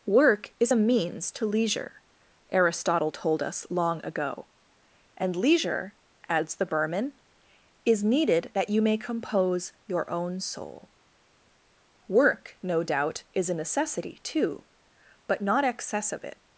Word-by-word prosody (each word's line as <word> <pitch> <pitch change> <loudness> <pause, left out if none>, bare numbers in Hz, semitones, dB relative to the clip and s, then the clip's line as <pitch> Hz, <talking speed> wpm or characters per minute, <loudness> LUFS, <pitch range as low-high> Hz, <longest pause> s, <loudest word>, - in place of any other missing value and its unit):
'Work 210 -1 +5
is 240 +3 +4
a - - +6
means 215 -7 +2
to 225 - -4
leisure,' 215 0 -1 0.5
Aristotle 170 -3 +3
told 155 -3 -1
us - - -5
long 170 -2 -1
ago, - - -5 0.7
and 185 -1 -2
leisure, 255 - +2 0.3
adds 160 -1 0
the 195 - -1
Burman, 175 - -1 0.7
is 225 -3 +4
needed 230 - +3
that 195 +1 0
you 215 +1 +3
may 215 0 +3
compose 195 -6 -1
your 175 -5 -2
own 175 +2 -4
soul. - - -8 1.2
Work, - - +3
no 170 -3 0
doubt, 155 -2 -1
is 185 -1 0
a 180 - 0
necessity, 285 - -3
too, 315 - -2 0.6
but - - 0
not 230 +8 +2
excess 210 -4 -1
of - - -8
it. - - -12
190 Hz, 135 wpm, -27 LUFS, 170-225 Hz, 1.2 s, a